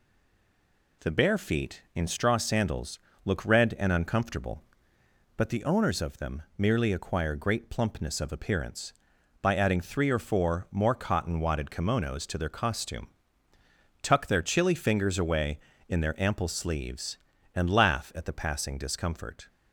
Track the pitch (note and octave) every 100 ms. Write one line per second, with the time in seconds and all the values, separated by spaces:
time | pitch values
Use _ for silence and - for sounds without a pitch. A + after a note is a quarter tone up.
0 | _ _ _ _ _ _ _ _ _ _
1 | E2+ D#2 D#3+ G#3+ - D2+ C2+ - _ -
2 | E2 - A#2+ A#2 - A2 G2 B1+ - -
3 | _ _ F#2+ F#2 G#2 A2 A#2 - G2 E2+
4 | E2+ A2+ A#2 E2 A#1+ A1 _ _ _ _
5 | _ _ _ - A2+ A#2+ C3 G3+ F#3+ -
6 | D2 - C2 C2+ - - G2+ A#2 A#2 F2+
7 | - F#2 D#2+ D2 G2+ A2+ - - A2+ -
8 | D2+ - C#2+ - - F#2+ A#1+ - - _
9 | _ _ _ _ G2 F#2+ G2 F2+ - -
10 | C#3+ A#2+ - G2+ F2 E2+ - G2 G#2+ B2+
11 | - F2 E2+ E2 D#2+ D2 C#2+ - F2 B2+
12 | C#2+ C#2 - - D#2 - A#2 A2+ - -
13 | - _ _ _ _ _ _ _ _ _
14 | - C#3+ - F#2 - - F#3 E3 - G#2+
15 | G2 F#2 E2 D#2+ D2 D2 - _ - F2+
16 | D#2 - F#2+ G#2 E2+ - E2+ D#2 B1 B1+
17 | - - _ _ _ F2+ F2 G#2 G2+ C#2+
18 | - - D#2+ - D#2+ C#2+ - C#2 C#2 -
19 | F2 D#2+ - - - _ _